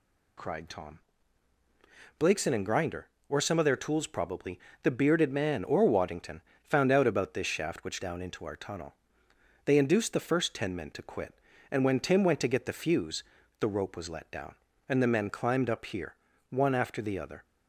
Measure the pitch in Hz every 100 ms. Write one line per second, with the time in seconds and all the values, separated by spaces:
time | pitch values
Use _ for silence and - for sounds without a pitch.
0 | _ _ _ - 98 80 82 - 76 76
1 | _ _ _ _ _ _ _ _ _ -
2 | - _ 160 202 175 117 98 117 160 80
3 | - _ _ 139 - 165 151 127 - 156
4 | 147 - 85 90 95 90 - - 156 123
5 | 139 160 151 139 151 131 92 156 214 101
6 | 90 87 - 78 _ _ _ 151 131 139
7 | 123 101 95 - 87 - 80 - 95 -
8 | 95 87 90 - 82 76 - 101 71 _
9 | _ _ _ _ _ _ - 143 135 202
10 | - 156 - 170 - - 95 90 76 -
11 | - - - _ _ - - 139 131 131
12 | - 190 185 151 135 123 - - 156 160
13 | 80 - - _ _ _ 113 101 95 -
14 | 85 80 - 80 71 - _ _ - 131
15 | 123 117 101 - 120 131 117 113 - 98
16 | 76 - _ _ _ 131 139 127 120 -
17 | 104 95 76 76 _ _